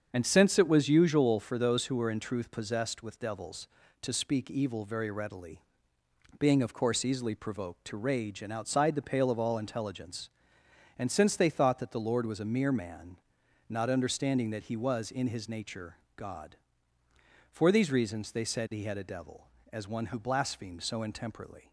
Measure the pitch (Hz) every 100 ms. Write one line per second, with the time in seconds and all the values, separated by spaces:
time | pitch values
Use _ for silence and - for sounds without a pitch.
0 | _ 123 117 190 196 - 165 156 135 156
1 | 170 151 123 107 - 123 120 120 - 127
2 | 113 110 - 123 117 - 104 113 113 -
3 | 110 - 117 98 87 - - _ _ _
4 | - - - 139 - 139 139 113 101 113
5 | 110 104 104 95 85 80 _ _ _ _
6 | _ _ _ - 143 143 117 - 123 107
7 | 123 131 120 107 - 104 90 85 - 107
8 | 120 131 110 95 104 110 107 143 151 151
9 | - 131 131 113 113 113 104 120 104 92
10 | 82 - - _ _ _ _ _ - -
11 | 123 - 208 - 170 - 135 127 123 117
12 | 110 123 113 104 107 123 139 123 87 80
13 | 85 90 _ _ _ _ _ 110 117 131
14 | 127 - 139 131 110 107 - 113 127 120
15 | 107 127 123 113 107 113 104 98 87 -
16 | _ - 104 85 76 - _ _ _ _
17 | _ _ _ _ _ - 170 214 170 131
18 | 110 110 104 117 113 - 113 107 104 101
19 | 95 92 - 82 _ _ _ 113 98 113
20 | 113 123 123 131 131 - 95 87 - 113
21 | 110 - 117 - - - -